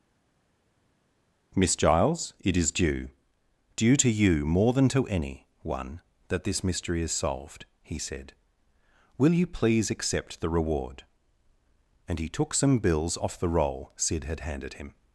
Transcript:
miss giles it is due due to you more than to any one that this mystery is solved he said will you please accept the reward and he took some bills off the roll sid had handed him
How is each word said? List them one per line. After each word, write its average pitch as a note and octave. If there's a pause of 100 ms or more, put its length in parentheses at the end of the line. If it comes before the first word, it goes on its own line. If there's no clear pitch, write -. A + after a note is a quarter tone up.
(1500)
miss F#2+
giles F#2
it F#2
is E2
due C2+ (680)
due A#2
to B2+
you G2
more F#2+
than C3+
to C3+
any D2 (140)
one C2+ (280)
that F2+
this F#2+
mystery E2+
is D#2+
solved C#2+ (160)
he D#2+
said C2+ (840)
will D#3+
you F3
please A2+
accept -
the E2+
reward D#2 (1040)
and E2+
he -
took -
some C#3
bills E2+
off -
the F2+
roll C#2+
sid D#2+
had D2
handed C2+
him D2 (200)